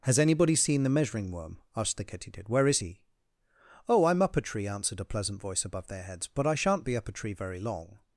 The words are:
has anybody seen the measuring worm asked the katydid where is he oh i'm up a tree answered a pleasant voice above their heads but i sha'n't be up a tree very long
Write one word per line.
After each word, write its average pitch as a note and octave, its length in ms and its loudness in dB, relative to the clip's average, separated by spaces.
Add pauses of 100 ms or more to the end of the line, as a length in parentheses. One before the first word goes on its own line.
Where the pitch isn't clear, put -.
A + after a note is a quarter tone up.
has B2+ 160 4
anybody D#3+ 380 4
seen C#3+ 280 2
the C3 60 2
measuring B2 420 0
worm E2 280 -10 (160)
asked G#2+ 220 -2
the G#2 60 -6
katydid G2 460 -12
where C3+ 180 4
is C#3 140 2
he F2 260 -8 (840)
oh A3 160 6
i'm F3+ 180 4
up F#3 140 2
a D#3 40 4
tree G2+ 280 -6
answered G2+ 320 -6
a G2 40 -6
pleasant G2+ 360 -4
voice F#2+ 240 -4
above F#2 240 -8
their F#2+ 160 -10
heads F#2 240 -10
but C#3 180 -2
i D#3 80 2
sha'n't F#3 300 0
be B2 120 -2
up A2+ 120 -4
a A2 40 -8
tree G#2 220 -6
very F#2 240 -8
long F#2+ 400 -8 (180)